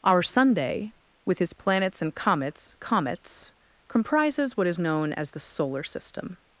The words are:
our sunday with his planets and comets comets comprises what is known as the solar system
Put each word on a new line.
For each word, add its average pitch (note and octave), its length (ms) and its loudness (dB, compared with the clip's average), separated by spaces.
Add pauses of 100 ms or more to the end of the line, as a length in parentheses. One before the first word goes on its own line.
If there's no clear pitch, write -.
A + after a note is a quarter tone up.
our F3+ 200 6
sunday G#3+ 680 2 (320)
with F#3 120 2
his F3 160 0
planets F#3+ 480 0
and D#3+ 140 -4
comets D3 640 -2
comets - 720 -2 (360)
comprises D4 720 0
what F#3+ 80 0
is F3 140 0
known D#3 340 0
as D3+ 160 -6
the - 100 -12
solar C#3 440 -4
system - 560 -10 (200)